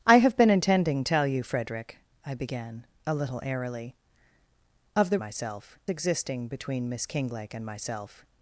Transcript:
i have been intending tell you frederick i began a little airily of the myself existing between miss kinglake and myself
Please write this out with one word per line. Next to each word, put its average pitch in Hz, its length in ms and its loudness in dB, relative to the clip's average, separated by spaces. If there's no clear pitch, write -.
i 233 100 10
have 240 180 6
been 226 140 8
intending 180 540 4
tell 147 240 2
you 135 160 0
frederick 113 560 -6
i 139 80 -8
began 120 520 -8
a 160 80 -2
little 135 280 -4
airily 123 540 -6
of 208 140 4
the 196 100 0
myself 104 720 -8
existing 147 580 -2
between 127 400 -4
miss 120 200 -6
kinglake 117 480 -6
and 113 100 -8
myself 107 640 -10